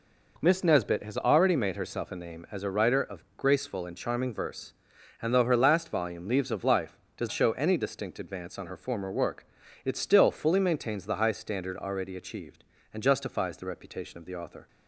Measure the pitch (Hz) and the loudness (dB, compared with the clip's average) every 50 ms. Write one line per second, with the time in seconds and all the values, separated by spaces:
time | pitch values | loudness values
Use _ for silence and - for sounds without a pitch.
0 | _ _ _ _ _ _ _ - - 170 185 - - 170 156 135 107 - 107 98 | _ _ _ _ _ _ _ 2 2 2 4 4 4 6 6 6 6 2 -2 -2
1 | - 104 107 120 - 123 139 156 185 185 180 139 107 98 85 101 95 - - 101 | -2 -6 -6 -2 2 4 4 6 4 4 2 2 0 0 -2 -2 -6 -4 -4 -6
2 | 85 - 98 90 87 85 82 82 87 - 107 98 98 98 95 104 110 120 127 139 | -6 -6 -8 -8 -8 -10 -10 -12 -12 -10 -8 -4 -4 -2 0 2 2 4 2 0
3 | 135 - 101 - _ _ _ - - 135 143 135 - - - 92 87 87 85 - | -2 -4 -10 -14 _ _ _ -2 2 2 2 2 0 -6 -6 -6 -6 -6 -8 -6
4 | - 120 120 120 127 127 113 - 87 76 - - - - _ _ _ _ _ - | -4 -4 -2 -2 -2 -4 -2 -4 -4 -4 -6 -10 -16 -18 _ _ _ _ _ -20
5 | - - - _ - 117 123 127 117 120 127 117 127 143 156 170 - - - 98 | -20 -20 -14 _ -2 2 2 4 4 4 4 4 6 4 4 4 0 -4 -4 -2
6 | 87 87 87 85 87 101 123 139 127 - 117 95 98 131 120 95 82 - - _ | -2 -2 -6 -8 -2 0 0 0 2 0 -4 -2 2 2 2 2 2 -4 -12 _
7 | _ _ _ - 120 110 - - 135 113 110 - 139 175 190 139 110 104 - - | _ _ _ -6 -4 -4 0 2 2 2 2 0 0 0 2 0 0 -4 -4 -8
8 | 104 92 - - 92 85 98 90 87 90 - - 92 85 92 - - - 123 101 | -8 -8 -6 -10 -8 -8 -8 -8 -8 -10 -10 -10 -8 -10 -10 -10 -6 -4 -4 -2
9 | 98 95 98 123 131 92 76 - - _ _ _ - - - - _ 135 131 - | -4 -4 0 0 0 0 -2 -6 -20 _ _ _ -20 -20 -20 -6 _ -6 -4 -4
10 | - - 208 202 143 101 - - - 156 175 196 196 180 165 139 - 117 107 101 | 0 4 6 8 8 6 4 2 0 2 2 4 2 2 0 0 -2 -4 -4 -4
11 | 90 101 98 90 110 113 104 - - - 104 95 90 92 90 - - 98 98 95 | -2 -4 0 2 2 0 0 -2 -6 -4 -4 -4 -4 -4 -6 -4 -4 -4 -4 -4
12 | 92 92 92 92 - - - 104 85 - - _ - _ _ _ _ _ - 113 | -4 -4 -6 -10 -8 -8 -10 -10 -10 -12 -16 _ -20 _ _ _ _ _ -10 0
13 | 104 135 135 - - 131 - 110 95 90 80 - 92 92 87 - - - - 95 | 4 4 4 4 0 -4 -2 -2 -2 -2 -4 -6 -6 -8 -6 -8 -12 -10 -8 -8
14 | 90 - - 85 82 90 90 87 85 78 - - - _ _ _ _ | -8 -8 -10 -14 -10 -8 -8 -8 -8 -10 -12 -18 -18 _ _ _ _